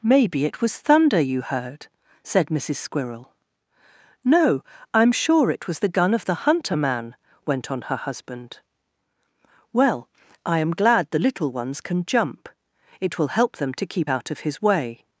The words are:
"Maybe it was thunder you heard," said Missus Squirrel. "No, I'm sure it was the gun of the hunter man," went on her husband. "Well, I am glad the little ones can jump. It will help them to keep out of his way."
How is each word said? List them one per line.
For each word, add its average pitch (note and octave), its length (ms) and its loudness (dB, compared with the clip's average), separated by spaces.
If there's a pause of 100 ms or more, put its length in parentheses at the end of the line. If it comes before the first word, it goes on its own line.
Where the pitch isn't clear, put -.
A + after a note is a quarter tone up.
"Maybe A3 420 4
it - 160 -4
was A#3 180 -2
thunder D4 420 4
you C3 200 0
heard," B2+ 440 -8 (380)
said E3+ 260 0
Missus C#3+ 300 -2
Squirrel. B2 560 -8 (880)
"No, B3+ 400 4 (320)
I'm A3+ 160 6
sure C#4+ 400 2
it - 160 -6
was E3 140 -6
the F#3+ 120 -2
gun F#3 220 2
of A3+ 120 -4
the - 220 -2
hunter D4+ 300 0
man," B2 400 -2 (280)
went C3 240 -2
on C3 140 -4
her A2 140 -4
husband. B2 640 -12 (1120)
"Well, A3 340 0 (380)
I E3 140 0
am D#3+ 120 0
glad G3+ 400 2
the D#3 80 0
little E3+ 320 0
ones B2+ 300 -6
can F3 240 -4
jump. F#3 420 -2 (540)
It F#3 180 -4
will D3 160 -2
help A#3 220 0
them C3+ 160 -4
to - 140 -6
keep E3 220 -4
out D#3 240 -4
of D3+ 100 -6
his D3 200 -6
way." D#3 460 -2 (140)